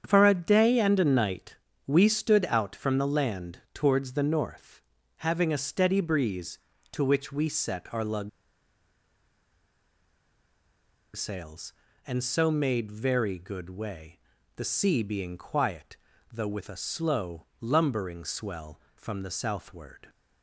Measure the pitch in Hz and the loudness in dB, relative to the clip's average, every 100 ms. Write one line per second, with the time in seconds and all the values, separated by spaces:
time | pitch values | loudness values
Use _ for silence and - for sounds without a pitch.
0 | - 196 202 190 170 208 226 247 202 202 | 6 6 8 6 4 6 6 4 4 4
1 | 156 131 104 92 - - _ _ - 151 | 6 4 2 -2 -10 -20 _ _ 2 6
2 | 208 - - 208 180 117 101 - 139 135 | 6 4 4 4 4 0 0 -2 0 2
3 | 143 147 135 95 87 90 _ - 147 135 | 2 0 0 -2 -6 -12 _ 0 2 2
4 | 123 131 143 160 110 - - - _ _ | 0 -2 0 0 -2 -6 -20 -20 _ _
5 | _ _ 160 170 165 147 - - 185 196 | _ _ -4 0 0 0 -4 0 2 2
6 | 165 151 120 92 87 - _ _ _ - | 0 0 0 -2 -8 -14 _ _ _ -2
7 | 135 139 - 143 151 - - 92 - 117 | 2 2 0 -4 -2 -2 -4 -6 -6 -4
8 | 107 107 104 _ _ _ _ _ _ _ | -2 -4 -6 _ _ _ _ _ _ _
9 | _ _ _ _ _ _ _ _ _ _ | _ _ _ _ _ _ _ _ _ _
10 | _ _ _ _ _ _ _ _ _ _ | _ _ _ _ _ _ _ _ _ _
11 | _ - - 95 80 78 - _ _ _ | _ -10 -8 -8 -8 -12 -16 _ _ _
12 | - 127 123 - 160 151 139 120 107 107 | -6 -4 -2 0 2 2 0 0 -4 -4
13 | 131 127 107 92 92 95 87 92 107 82 | 0 0 0 -4 -8 -8 -8 -8 -8 -10
14 | 80 - _ _ _ - 113 - 202 139 | -16 -20 _ _ _ -10 -6 0 2 2
15 | 104 101 90 87 - 147 120 82 - - | 0 -4 -6 -10 -6 -2 -2 -4 -16 -20
16 | _ _ _ 110 104 104 - 92 - - | _ _ _ -6 -4 -4 -8 -12 -10 -4
17 | 160 131 90 82 _ _ 117 151 156 113 | -2 -2 -4 -8 _ _ 0 2 2 -2
18 | 92 85 82 - 104 85 78 76 _ _ | -6 -8 -10 -8 -8 -8 -12 -16 _ _
19 | - 98 95 - 113 101 - 87 71 64 | -8 -6 -6 -6 -6 -6 -8 -16 -16 -20
20 | - _ _ _ | -20 _ _ _